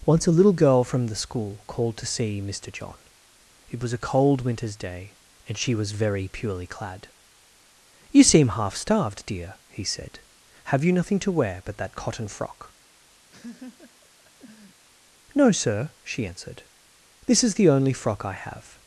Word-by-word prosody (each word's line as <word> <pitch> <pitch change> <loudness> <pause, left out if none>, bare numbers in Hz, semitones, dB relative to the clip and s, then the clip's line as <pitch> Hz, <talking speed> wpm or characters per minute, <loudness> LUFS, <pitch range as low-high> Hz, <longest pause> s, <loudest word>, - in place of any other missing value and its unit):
Once 160 +1 +4
a 180 - +4
little 185 +5 +7
girl 140 -7 +5
from 125 -1 -2
the 110 -3 -4
school 105 -4 -8
called 115 -2 -4
to 110 +3 -10
see 105 -6 -3
Mister 100 -1 -9
John. - - -13 0.7
It 125 0 -10
was 120 0 -4
a 125 - -6
cold 135 0 +3
winter's 115 -4 -5
day, 95 0 -13 0.3
and 115 - -8
she 115 +4 -1
was 105 -1 -4
very 105 -3 -3
purely 95 -1 -8
clad. - - -13 1.0
"You 280 0 +10
seem 170 - +8
half 105 -3 -4
starved, 200 - -1
dear," 90 -5 -10
he - - -12
said; - - -5 0.6
"have 140 +4 +1
you 180 - +5
nothing 180 +3 0
to 195 -1 -2
wear 105 - -1
but - - -10
that - - -9
cotton - - -8
frock?" - - -12 2.6
"No, 275 -6 +7
sir," 150 - -2
she - - -6
answered; - - -13 0.6
"this 245 -1 +5
is 225 -5 +2
the 205 -6 +5
only 135 -2 +5
frock 120 -5 -4
I 95 -2 -7
have." - - -15
120 Hz, 160 wpm, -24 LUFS, 105-160 Hz, 2.6 s, You